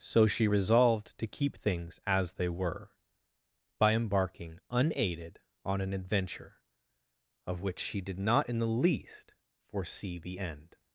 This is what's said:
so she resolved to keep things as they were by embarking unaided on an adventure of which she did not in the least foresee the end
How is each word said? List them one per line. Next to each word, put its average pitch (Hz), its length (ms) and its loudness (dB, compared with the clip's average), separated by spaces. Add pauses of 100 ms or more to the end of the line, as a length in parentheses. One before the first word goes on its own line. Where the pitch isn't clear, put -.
so 113 220 6
she 110 220 2
resolved 107 720 2
to 113 100 -4
keep - 300 -4
things 85 500 -4
as 95 260 0
they 90 140 -2
were 87 440 -4 (880)
by 110 160 4
embarking 95 680 -2 (100)
unaided 107 720 0 (240)
on 98 160 0
an 95 120 -2
adventure 95 680 -4 (840)
of 90 160 -4
which 95 180 -4
she - 200 -4
did 92 180 -6
not 110 300 2
in 120 120 -2
the 117 60 0
least 127 680 -2 (320)
foresee 92 540 -6
the 90 200 -10
end 82 380 -10 (180)